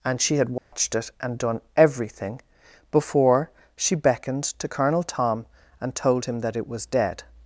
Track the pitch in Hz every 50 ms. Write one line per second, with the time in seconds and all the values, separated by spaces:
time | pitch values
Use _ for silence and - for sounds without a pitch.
0 | _ 131 131 123 - - 151 143 131 - 123 123 _ _ - - - - - 113
1 | 113 - _ _ - 123 120 117 123 117 113 113 _ _ _ 151 160 151 135 131
2 | 117 104 - - 98 98 117 135 _ _ _ _ _ - - - _ _ - 151
3 | - - - 143 135 127 123 131 160 - _ _ _ _ _ - - - 185 156
4 | - 139 120 - - 135 131 139 143 - - _ - 147 - - 135 139 156 175
5 | 170 - - - 123 117 110 113 113 _ - - - _ _ _ 120 131 127 -
6 | - 139 127 127 120 131 120 117 113 117 110 117 101 - 117 113 - _ - 127
7 | 107 92 82 - - - - - -